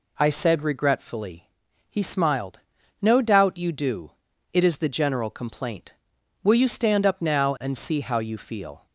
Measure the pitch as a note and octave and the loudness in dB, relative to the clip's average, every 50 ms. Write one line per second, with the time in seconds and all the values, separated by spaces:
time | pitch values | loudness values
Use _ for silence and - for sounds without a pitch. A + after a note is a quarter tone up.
0 | _ _ _ - D3+ D3+ D3 - - E3 E3 D3+ D3 D3+ C#3+ B2 D3 C#3+ C3+ - | _ _ _ 0 0 0 0 0 0 0 0 0 -2 -6 -4 0 0 0 0 0
1 | _ - - A2 G#2+ F#2+ E2+ E2+ _ _ _ _ _ _ _ _ _ _ _ G#3 | _ -10 -8 -8 -8 -8 -10 -14 _ _ _ _ _ _ _ _ _ _ _ -6
2 | F#3+ - - F#3+ F3 D3+ C#3+ B2 G2+ F2+ - _ _ _ _ _ _ _ _ _ | -6 -4 -2 0 0 0 0 -2 -4 -8 -12 _ _ _ _ _ _ _ _ _
3 | G3 G#3+ A#3 C4 A#3+ G#3+ G#3 G3 G3 F#3+ F#3 F3 F3 F3 D3+ B2 D3 C3+ A2 F#2 | 2 2 4 4 4 6 6 6 6 4 0 -2 -4 -4 -2 -2 -2 -2 -2 -4
4 | D#2+ D#2 _ _ _ _ _ _ _ _ - F3+ F3 F3+ D3+ - E3 C#3+ B2 - | -8 -14 _ _ _ _ _ _ _ _ 0 2 2 2 0 0 -4 -4 -2 0
5 | D3+ C#3+ C3+ B2 A2+ G#2+ _ - B2 A2+ - - C3+ A#2+ G#2+ F2+ _ - _ _ | -2 0 0 -2 -4 -6 _ -8 -8 -8 -6 -6 -6 -6 -6 -10 _ -20 _ _
6 | _ _ _ _ _ _ _ _ _ F#3+ A3+ A#3 C4 A#3+ - - A#3+ G#3+ G#3 G3+ | _ _ _ _ _ _ _ _ _ 2 4 4 2 0 0 0 0 2 2 2
7 | G3 G3 F#3 _ E3+ D#3+ D3+ C#3+ C#3 C#3 C#3 - B2 C3+ C3+ - - - D#3+ D3 | 2 2 0 _ -2 0 0 2 2 0 -2 -4 -6 -6 -6 -6 -6 -4 -4 -4
8 | A#2+ A2 B2+ A#2 A2+ A2 A2 G#2 - - A#2 G#2 F2 D2+ D2 - _ _ | -2 -2 -2 -2 -2 -4 -8 -8 -8 -10 -10 -8 -8 -10 -14 -16 _ _